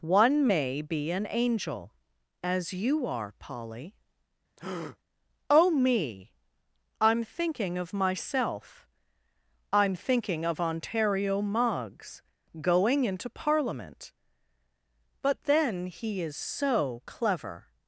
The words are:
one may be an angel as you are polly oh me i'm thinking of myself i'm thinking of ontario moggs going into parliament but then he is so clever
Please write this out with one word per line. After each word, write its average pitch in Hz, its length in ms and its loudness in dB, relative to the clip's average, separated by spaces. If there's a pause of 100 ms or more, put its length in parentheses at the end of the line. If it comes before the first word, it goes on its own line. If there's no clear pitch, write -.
one 240 460 4
may 147 360 2
be 151 300 -2
an 196 180 -2
angel 208 640 -2 (480)
as 180 320 -2
you 254 320 0
are 117 320 -4
polly 120 600 -10 (1500)
oh 320 180 8
me 226 680 0 (640)
i'm 226 240 2
thinking 220 520 -4
of 180 160 -6
myself 185 960 -4 (840)
i'm 202 240 4
thinking 185 500 -2
of 165 140 -2
ontario 196 840 0
moggs 202 800 -2 (380)
going 190 440 4
into 190 240 -4
parliament 208 840 -4 (1080)
but 269 200 0
then 247 460 2
he 196 340 -4
is 156 140 -4
so 160 680 -2
clever 117 600 -2 (220)